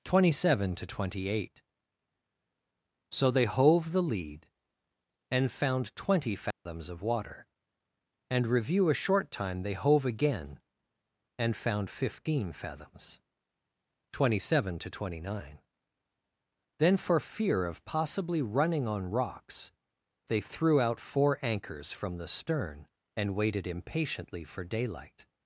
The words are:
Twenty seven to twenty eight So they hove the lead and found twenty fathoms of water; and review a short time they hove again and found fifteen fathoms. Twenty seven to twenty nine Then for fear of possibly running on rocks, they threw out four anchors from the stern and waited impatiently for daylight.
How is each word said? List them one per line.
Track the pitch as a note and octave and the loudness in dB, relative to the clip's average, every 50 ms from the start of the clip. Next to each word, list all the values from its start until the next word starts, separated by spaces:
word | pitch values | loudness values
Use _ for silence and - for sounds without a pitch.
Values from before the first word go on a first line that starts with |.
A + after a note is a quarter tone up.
| _ | _
Twenty | - F3+ F#3+ F#3 F3 C#3+ - | 4 4 6 6 6 4 4
seven | - F3 C#3 G2+ G2+ F#2 F2+ | 4 4 4 4 2 -2 -2
to | - - | -4 -6
twenty | - - - G2+ F#2 - G2 F#2 | -8 -4 -4 -4 -2 -2 -4 -2
eight | F#2+ G#2+ A2 F#2+ - _ - _ _ _ _ _ _ _ _ _ _ _ _ _ _ _ _ _ _ _ _ _ _ _ _ _ _ _ _ _ _ | -2 -2 -2 -2 -4 _ -20 _ _ _ _ _ _ _ _ _ _ _ _ _ _ _ _ _ _ _ _ _ _ _ _ _ _ _ _ _ _
So | - - C#3 C3 | -2 2 2 4
they | A#2+ C3 B2 | 4 4 2
hove | G#2+ - B2+ C3+ D3+ E3 F3 E3 E3 E3 | 4 4 6 6 6 6 6 2 0 0
the | F#3 F3+ | 0 0
lead | E3 A#2 F#2+ D#2+ D2+ D2+ D#2 - _ _ _ _ _ _ _ _ _ _ _ _ _ _ _ _ _ | 0 -2 -2 -4 -6 -10 -14 -16 _ _ _ _ _ _ _ _ _ _ _ _ _ _ _ _ _
and | B2+ B2+ C3 B2 | 0 0 0 0
found | - - D3 C3+ C3 C3 B2 - _ | 0 -2 -2 0 0 -2 -2 -4 _
twenty | - - - G3 E3+ - A#2 G2+ | -6 0 2 2 2 2 0 -4
fathoms | - - - - _ _ F2 E2 E2 D#2+ F#2 | -2 -4 -6 -6 _ _ -8 -8 -8 -8 -8
of | F2 E2 | -8 -4
water; | G2 A2 A#2+ A2 G#2 - - - - _ _ _ _ _ _ _ _ _ _ _ _ _ _ _ _ _ | -2 -2 0 -2 -2 -6 -12 -16 -20 _ _ _ _ _ _ _ _ _ _ _ _ _ _ _ _ _
and | B2+ B2 B2 | 0 0 2
review | A2+ A#2+ B2 G#2+ A#2+ F3 G3 F#3+ E3 | 4 2 2 2 2 2 4 4 4
a | C#3 | 2
short | - - - F#3+ G3 - - | 2 2 2 2 2 2 -2
time | - - G2+ F#2 F#2 F#2 | -6 -4 -4 -2 -2 -4
they | F#2 G#2 F#2+ | -2 -4 -4
hove | - - C#3+ D3+ D3 C3 | 0 4 6 6 6 4
again | C3 A2+ G#2+ D3 D3 B2+ F2 D2+ D2 C#2+ - _ _ _ _ _ _ _ _ _ _ _ _ _ _ _ | 0 0 0 0 0 0 -2 -6 -10 -12 -16 _ _ _ _ _ _ _ _ _ _ _ _ _ _ _
and | - A#2 A2+ A2 | -2 0 0 0
found | - - A#2+ G#2 G#2 G2+ F#2 | 0 0 0 0 0 -2 -4
fifteen | - - C3+ A2+ - - _ D#3 D#3 C#3 G#2 F2+ | -4 -4 -4 -4 -4 -6 _ -2 0 0 -2 -2
fathoms. | - - - D#2+ C#2+ C#2+ D#2 - _ - - - - _ _ _ _ _ _ _ _ _ _ _ _ _ _ _ _ _ _ _ | -6 -8 -8 -10 -10 -10 -16 -18 _ -16 -16 -16 -16 _ _ _ _ _ _ _ _ _ _ _ _ _ _ _ _ _ _ _
Twenty | - - C#3 B2 A2+ G2 - - | 0 2 2 2 4 0 0 2
seven | D#3+ D3 G#2 F#2+ F2 E2 | 0 2 2 0 -6 -6
to | - F2+ | -6 -10
twenty | - - G#2+ F#2 E2+ E2 E2 F#2+ | -8 -6 -6 -6 -6 -6 -6 -6
nine | G#2+ G2+ - C#2+ D2 - _ _ _ _ _ _ _ _ _ _ _ _ _ _ _ _ _ _ _ _ _ _ _ | -6 -6 -8 -12 -18 -20 _ _ _ _ _ _ _ _ _ _ _ _ _ _ _ _ _ _ _ _ _ _ _
Then | _ D3+ F3 G3 | _ 4 4 4
for | F#3 - - F3 D3+ | 2 2 2 2 2
fear | - - - - A3 G3 C3 F#2+ F2+ | 2 -2 -6 -2 0 2 2 2 0
of | F2 - - _ | -2 -4 -8 _
possibly | - - D#3+ D#3+ D#3 - G3+ F3 D#3+ F3 D#3+ | -4 -2 -2 -2 -2 -2 -4 -4 -2 -2 -2
running | C3 G#2 G#2 C3 D#3 E3+ E3+ D#3 B2+ A2+ | -2 0 2 2 2 2 2 0 0 0
on | G#2+ G2+ F#2 F2+ | -2 -2 -2 0
rocks, | F#2+ B2 - - - - _ - - - - - _ _ _ _ _ _ _ _ _ _ _ | 0 0 0 -2 -4 -12 _ -12 -12 -12 -12 -14 _ _ _ _ _ _ _ _ _ _ _
they | _ A#2 G#2+ | _ -2 -2
threw | - - - - D#3+ E3 D#3 C#3 | -2 -4 -6 0 2 4 4 4
out | A#2+ A#2 A#2 - | 4 2 0 -4
four | - - - C#3 C#3+ C#3+ C#3 - | -8 -4 2 4 4 4 2 0
anchors | - A#2+ A2 F#2+ - - D#2 D2 D2 - - | 0 -2 -2 -2 -4 -8 -12 -10 -10 -10 -8
from | - - F#2 F2 | -4 -4 -4 -4
the | F2 E2+ | -4 -6
stern | - - - - - E3 D3 G#2 D#2 D2 D2 D2 _ _ _ _ _ _ | -6 -6 -6 -2 -2 0 0 0 -4 -6 -12 -16 _ _ _ _ _ _
and | A2 G2+ G2+ F#2+ | -2 -2 -2 0
waited | G2+ G#2+ A2 G2 G2+ E2+ | 0 0 0 0 -2 -4
impatiently | F2+ E2+ F2 - - - E3 D#3+ - - - F2 - - E2+ D#2+ | -4 -6 -6 -8 -4 -2 -2 -2 -2 -4 -8 -8 -8 -8 -10 -10
for | - - - F2+ | -8 -10 -10 -8
daylight. | F2 - A2 B2 A#2 E2+ C#2 C2 - _ - - _ _ _ _ | -4 -2 -2 -2 -4 -4 -10 -12 -16 _ -20 -20 _ _ _ _